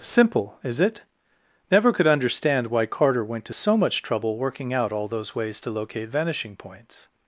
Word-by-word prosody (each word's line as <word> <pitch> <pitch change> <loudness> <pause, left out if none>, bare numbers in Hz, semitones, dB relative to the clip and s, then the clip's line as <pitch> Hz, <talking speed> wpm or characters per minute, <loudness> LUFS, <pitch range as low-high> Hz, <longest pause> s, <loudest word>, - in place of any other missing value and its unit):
Simple, 225 - +3
is 125 +1 -4
it? 205 +3 +1 0.7
Never 215 +5 +5
could 180 -5 +2
understand 135 -2 +2
why 115 -1 +1
Carter 125 +1 +1
went 115 +1 -8
to - - -6
so 210 +1 +3
much 190 - +2
trouble 110 -1 -3
working 130 0 -5
out 125 -2 0
all 105 0 -4
those 110 -1 -4
ways 110 -2 -4
to 120 - -6
locate 110 +1 -7
vanishing 145 -7 -3
points. - - -15
125 Hz, 180 wpm, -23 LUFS, 110-155 Hz, 0.7 s, Never